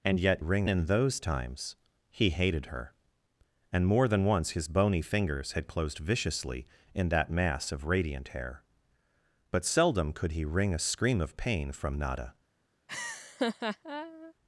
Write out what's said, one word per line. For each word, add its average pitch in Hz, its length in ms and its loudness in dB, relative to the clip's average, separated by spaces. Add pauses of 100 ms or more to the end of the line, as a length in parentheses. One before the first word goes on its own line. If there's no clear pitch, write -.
And 95 160 2
yet, 92 200 4
wring 92 300 2
in 90 180 2
those 120 340 2
times, 65 560 -4 (340)
he 104 200 4
hated 82 360 0
her, 62 280 -10 (800)
and 90 140 4
more 113 200 6
than 104 180 4
once 98 260 2
his 78 180 -4
bony 95 340 4
fingers 76 500 -2
had 80 140 -4
closed 78 320 -4
viciously 76 680 -4 (280)
in 92 140 0
that 80 220 2
mass 82 420 0
of 71 120 -8
radiant 78 440 -2
hair, 64 340 -10 (880)
but 90 140 0
seldom 107 480 2
could 82 200 -4
he 80 120 -2
wring 92 300 0
a 78 40 -2
scream 117 420 0
of 76 160 -4
pain 80 360 -2
from 71 260 -6
Nada. 65 360 -6 (2250)